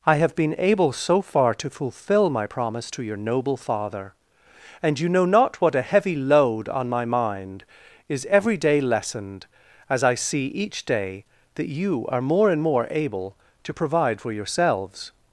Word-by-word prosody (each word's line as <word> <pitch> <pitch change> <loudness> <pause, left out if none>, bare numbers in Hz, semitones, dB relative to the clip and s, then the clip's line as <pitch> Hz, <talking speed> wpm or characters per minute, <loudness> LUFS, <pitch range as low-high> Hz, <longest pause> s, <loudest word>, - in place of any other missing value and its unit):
I 155 -1 +6
have 165 +2 +2
been 155 -2 0
able 185 -7 +3
so 180 +7 +2
far 135 - +2
to 140 - -6
fulfill 190 - 0
my 110 -8 -2
promise 115 +1 -6
to 130 - -7
your 105 -2 -7
noble 130 +6 -2
father; 105 -5 -6 0.7
and 150 -2 +1
you 170 +2 0
know 185 +1 +4
not 220 +7 +4
what 165 -4 +3
a 130 - +3
heavy 195 +4 +2
load 135 -6 +3
on 130 -2 -3
my 120 0 -2
mind 100 -5 -3 0.4
is 140 -4 -5
every 200 +2 +4
day 150 -4 +3
lessened, 105 -6 -4 0.4
as - - 0
I 125 -1 +5
see 140 +3 -2
each 205 +9 -6
day 95 0 -3 0.3
that - - -5
you 180 +7 -3
are 125 -1 -1
more 185 +10 +4
and 155 -3 0
more 150 -7 +1
able 95 -11 -4 0.3
to - - -8
provide 160 -9 0
for 115 +2 -7
yourselves. 105 - -2
135 Hz, 175 wpm, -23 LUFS, 110-165 Hz, 0.7 s, I